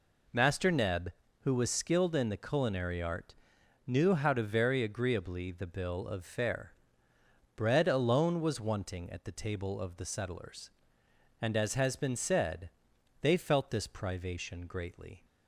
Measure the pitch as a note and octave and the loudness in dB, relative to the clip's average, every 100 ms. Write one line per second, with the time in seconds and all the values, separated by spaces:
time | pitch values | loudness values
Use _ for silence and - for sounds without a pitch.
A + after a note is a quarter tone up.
0 | _ _ _ A#2+ C3+ - F#3+ D#3+ G2+ F2 | _ _ _ 4 4 6 2 4 4 2
1 | F2+ - _ _ C#3+ B2 A#2+ - - E3+ | -2 -12 _ _ 0 2 2 0 2 2
2 | F3+ D#3+ A2+ G2+ - D3 B2 F#2+ F2+ F2 | 4 2 0 -2 -2 0 0 0 -2 -2
3 | E2+ E2+ - - _ _ _ _ - B2+ | -2 -4 -8 -20 _ _ _ _ -2 2
4 | F3+ E3+ D3 B2 G#2 A2+ A#2+ C3 A2 G#2 | 4 4 2 0 0 2 2 2 -2 0
5 | B2 A2+ F2+ F2+ F2+ F2 F2+ G2 F2+ F2 | 0 0 -2 -6 -6 -6 -8 -4 -4 -4
6 | - G2+ - - A#2+ - - _ _ _ | -6 -8 -8 -2 -2 -2 -8 _ _ _
7 | _ _ _ _ _ - A2+ C#3 F3 C3+ | _ _ _ _ _ -2 4 4 4 2
8 | A#2+ B2+ E3+ F3 D#3+ C3+ G#2+ G#2 F#2 F2+ | 4 4 4 2 -2 -2 -2 -4 -4 -8
9 | F2 F2+ - - A2 G#2 F#2+ G2+ F#2 F2 | -8 -10 -12 -8 -6 -4 -4 -4 -6 -8
10 | F#2 - F#2 E2+ - - - _ _ _ | -8 -6 -6 -8 -12 -16 -18 _ _ _
11 | _ _ _ _ A2+ A2 G#2+ B2+ C3 - | _ _ _ _ -2 0 0 0 0 0
12 | C#3 B2 - F#3 F2 E2+ F2+ _ _ _ | -4 -2 0 2 2 -4 -12 _ _ _
13 | _ _ C#3 F3 - C#3+ - A2 - - | _ _ 2 2 4 0 2 -4 -4 -6
14 | G2 F#2 F2+ F2 - F2 F2 F#2 F2 F2 | -6 -4 -6 -6 -8 -10 -8 -6 -6 -10
15 | E2+ F2+ _ _ | -16 -16 _ _